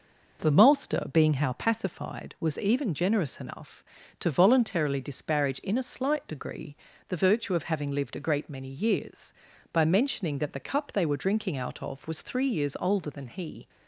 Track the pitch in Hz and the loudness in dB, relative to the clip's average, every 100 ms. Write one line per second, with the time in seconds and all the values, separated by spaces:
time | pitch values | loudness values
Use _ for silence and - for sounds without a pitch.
0 | _ _ _ _ 160 143 247 294 - - | _ _ _ _ 2 8 8 6 0 -4
1 | - 160 156 135 139 - 226 220 - - | 2 2 4 2 -2 0 -2 0 -4 -6
2 | 147 - 143 - 160 - 202 254 262 147 | -8 -8 -12 -4 -4 0 0 0 0 0
3 | 185 220 147 - 127 - 147 - _ - | 0 0 -2 -4 -10 -12 -14 -20 _ -20
4 | - _ 165 143 190 254 226 170 151 139 | -20 _ -2 6 6 6 4 0 0 0
5 | 131 - - 151 139 131 - 233 254 - | -4 -8 -2 0 0 -2 -2 -2 -4 -4
6 | 269 302 - 139 135 - 120 - - - | -2 -2 -4 -8 -8 -8 -10 -14 -20 -20
7 | _ 175 185 226 - 175 - 156 143 139 | _ 0 2 2 2 -2 0 -2 0 -2
8 | 139 156 143 147 - 135 131 135 220 180 | -4 -4 0 -2 -2 -8 -8 -2 0 0
9 | - - - _ - - _ 165 156 190 | -2 -16 -20 _ -20 -20 _ 2 4 4
10 | 277 - 165 143 143 135 - - - 208 | 2 -2 -4 -2 -4 -6 -4 -4 -2 -2
11 | 160 143 190 208 - 139 127 - - 135 | 0 0 0 0 -2 -4 -4 -6 -8 -8
12 | - 160 - 254 269 185 143 - 180 202 | -8 -8 -4 -2 -2 0 -2 -2 0 0
13 | 147 147 127 - 175 117 - _ | -2 -8 -10 -8 -8 -10 -16 _